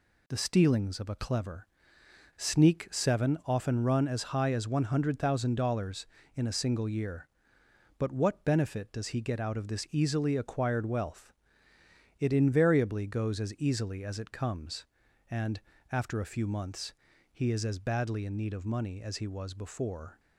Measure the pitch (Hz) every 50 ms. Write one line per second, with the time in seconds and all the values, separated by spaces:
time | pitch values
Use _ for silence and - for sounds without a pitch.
0 | _ _ _ _ _ _ 131 - - - - 185 170 151 127 110 101 95 95 -
1 | 101 98 101 - - - 127 113 95 95 82 92 - _ _ _ _ _ _ _
2 | - - - - - - _ - - - - 151 151 165 170 - - - - -
3 | - 135 120 110 120 131 151 - - - 127 127 - 139 123 120 117 123 131 135
4 | 139 139 127 120 - - - 135 135 135 127 117 107 110 127 143 135 107 131 139
5 | 143 151 143 - - 139 139 127 117 123 120 120 127 123 120 110 98 95 95 -
6 | - - _ - - _ _ - 120 113 107 - - 123 123 113 110 110 107 110
7 | 107 98 87 82 - _ _ _ _ _ _ _ _ _ _ _ _ _ _ _
8 | 139 131 135 127 151 196 - _ _ 147 151 160 147 - - 110 110 _ - 113
9 | 104 - - 120 110 - 120 110 110 110 110 113 104 101 110 104 - - - 147
10 | 156 143 143 151 147 147 143 131 117 - - - 127 123 120 117 110 110 120 120
11 | 101 78 - - - - _ _ _ _ _ _ _ _ _ _ _ _ - -
12 | _ _ _ _ 143 135 135 139 139 139 127 151 165 170 165 143 120 101 107 104
13 | 101 101 - 117 110 110 104 98 110 101 104 - 147 143 131 110 113 95 95 95
14 | 98 101 101 104 113 - - - 135 123 101 85 78 78 - - - _ _ _
15 | _ _ _ _ _ _ 113 113 110 110 107 98 _ _ _ _ _ _ - 127
16 | 120 - - 110 98 - - 120 113 101 104 104 98 92 98 - - - - _
17 | _ _ _ _ _ _ _ - 123 120 113 107 107 110 101 92 95 113 113 120
18 | 120 110 110 107 101 98 101 104 110 107 101 98 92 107 117 120 117 98 90 98
19 | 107 107 101 - 110 101 95 98 95 95 92 98 104 - - - 135 110 92 80
20 | 78 85 - _ _ _ _